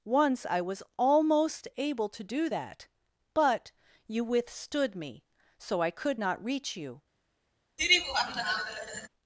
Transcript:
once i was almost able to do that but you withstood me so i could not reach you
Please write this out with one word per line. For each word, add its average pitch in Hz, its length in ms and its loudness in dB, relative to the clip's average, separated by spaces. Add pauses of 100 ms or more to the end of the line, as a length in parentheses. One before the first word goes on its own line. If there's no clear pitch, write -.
once 262 440 2
i 180 140 0
was 185 200 -6 (160)
almost 311 680 4 (100)
able 240 320 -2
to - 140 -12
do 285 260 -4
that 156 400 -6 (460)
but 269 400 4 (340)
you 226 160 -2
withstood 240 720 -2
me 147 300 -12 (320)
so 180 240 -2
i 170 100 2
could 262 300 -2
not 190 260 -2
reach 262 320 -4
you 139 240 -10 (2250)